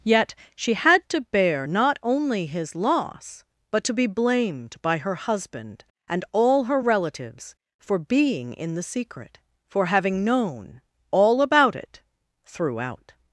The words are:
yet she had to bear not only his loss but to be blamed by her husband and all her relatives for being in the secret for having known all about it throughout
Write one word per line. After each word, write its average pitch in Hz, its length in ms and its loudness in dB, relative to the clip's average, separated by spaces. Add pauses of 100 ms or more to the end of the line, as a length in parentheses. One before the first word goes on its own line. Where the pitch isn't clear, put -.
yet 220 320 2 (200)
she - 180 -2
had 220 360 4
to 311 120 0
bear 175 460 2
not 220 360 0
only 247 440 -2
his 156 300 -6
loss - 680 -4 (280)
but 214 120 -2
to 247 100 -4
be 247 120 2
blamed 226 760 -2
by 165 160 0
her 180 180 -4
husband 127 680 -6 (240)
and 175 240 -4
all 254 320 4
her 269 160 0
relatives 170 760 -4 (240)
for 196 200 -2
being 165 540 0
in 165 220 -6
the 175 80 -4
secret - 560 -10 (300)
for 196 180 0
having 190 380 2
known 202 560 -2 (300)
all 220 320 4
about 277 320 4
it - 260 -16 (440)
throughout 123 720 -6 (180)